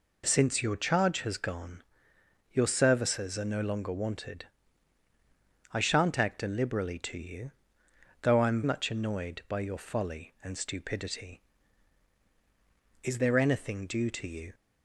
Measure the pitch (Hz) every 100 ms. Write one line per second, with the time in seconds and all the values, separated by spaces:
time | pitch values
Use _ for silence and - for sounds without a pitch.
0 | _ _ - - 135 - 113 101 - 175
1 | 190 170 117 95 - 87 90 90 _ _
2 | _ _ _ _ _ - 117 - 131 123
3 | 120 - 95 101 104 104 104 104 95 92
4 | 110 104 - 87 - _ _ _ _ _
5 | _ _ _ _ _ _ _ 113 - 151
6 | 175 135 104 - 104 104 127 113 90 87
7 | - 87 87 87 131 _ _ _ _ _
8 | - _ 120 120 117 113 139 127 - 110
9 | 110 101 87 85 - 101 98 92 - 117
10 | 92 80 - _ 92 95 - 95 - 104
11 | 95 - 92 90 _ _ _ _ _ _
12 | _ _ _ _ _ _ _ _ _ _
13 | - 123 123 127 135 127 - 101 95 113
14 | 117 - 90 82 82 - _ _